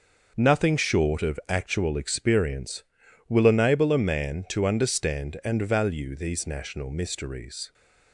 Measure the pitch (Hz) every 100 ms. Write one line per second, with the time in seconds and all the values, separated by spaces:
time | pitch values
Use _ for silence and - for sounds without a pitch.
0 | _ _ _ - 123 147 165 151 - 95
1 | 76 78 78 73 - 92 - - 85 73
2 | - - 117 113 78 67 62 - _ _
3 | - _ _ 117 113 110 117 143 151 147
4 | 95 76 71 78 95 - 98 110 - -
5 | 80 71 71 78 113 113 98 110 107 80
6 | 67 67 85 85 - 71 69 76 67 76
7 | 90 - 67 64 58 - - _ _ _
8 | _